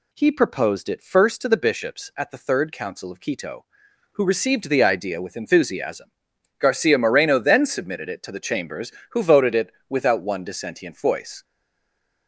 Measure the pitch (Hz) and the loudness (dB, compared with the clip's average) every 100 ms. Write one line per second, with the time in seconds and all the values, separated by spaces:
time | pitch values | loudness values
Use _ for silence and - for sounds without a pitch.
0 | _ - 294 302 247 - 113 98 - 92 | _ 0 0 2 -2 2 0 0 -4 -8
1 | _ 185 220 - 247 214 117 98 78 - | _ 2 2 0 -2 0 0 -2 -10 -12
2 | - - 143 135 - 131 156 - 104 90 | -16 -10 -12 -10 -2 -2 -2 -6 -12 -10
3 | 92 90 - 131 85 60 _ _ _ _ | -14 -10 -8 -8 -10 -12 _ _ _ _
4 | _ - 190 185 262 262 151 143 104 95 | _ -2 -2 0 -2 -2 0 4 4 2
5 | 95 82 92 117 110 180 139 92 69 85 | -4 -8 -8 -12 2 2 2 -4 -8 -12
6 | - _ _ _ _ _ 135 127 160 139 | -20 _ _ _ _ _ 0 2 4 4
7 | 117 131 156 135 113 233 294 - 92 87 | 6 4 4 2 4 4 2 -4 -8 -10
8 | 80 87 - 98 - 110 80 76 120 - | -8 -10 -10 -10 -6 -6 -6 -8 -10 -14
9 | - 240 170 143 127 113 110 _ _ 135 | -8 -4 6 6 6 0 -2 _ _ -2
10 | 131 110 95 95 92 92 92 82 87 - | 0 0 -2 -6 -6 -10 -10 -12 -16 -2
11 | 139 85 - - _ _ _ _ _ _ | -2 -2 -6 -20 _ _ _ _ _ _
12 | _ _ | _ _